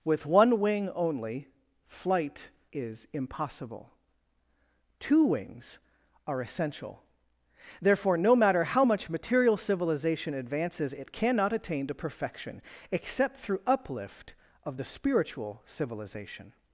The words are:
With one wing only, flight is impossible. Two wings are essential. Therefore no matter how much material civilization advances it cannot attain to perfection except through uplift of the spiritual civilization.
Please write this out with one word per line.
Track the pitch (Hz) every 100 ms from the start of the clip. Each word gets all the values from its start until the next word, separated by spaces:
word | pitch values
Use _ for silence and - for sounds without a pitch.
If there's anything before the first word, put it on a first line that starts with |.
With | 156 156
one | 147 185 233 226
wing | 208 208 196
only, | - 165 139 110 123 - _ _ _
flight | _ - 180 185 147 - - _ _
is | 147 117 110 -
impossible. | 143 131 - 151 - 123 110 - _ _ _ _ _ _ _ _ _ _ _
Two | - 302
wings | 294 127 - 123 - - _ _ _ _
are | - 131
essential. | 120 - 156 - - 98 _ _ _ _ _ _ - -
Therefore | 185 202 196 170
no | 196 247
matter | 208 180
how | 156 254
much | 254 208 -
material | 160 - 254 247 208
civilization | - 190 170 151 160 160 165
advances | 139 123 143 170 - 143
it | 131 135
cannot | - 226 240 196
attain | 226 - 147 135
to |
perfection | 143 156 - 127 - - 92 - - -
except | 175 - - 277 -
through | - 190 -
uplift | 262 - 123 98 - - - _ _
of | 151 131
the |
spiritual | 127 - 269 254 151 - 104 104 -
civilization. | - 135 107 104 107 98 - 101 _ _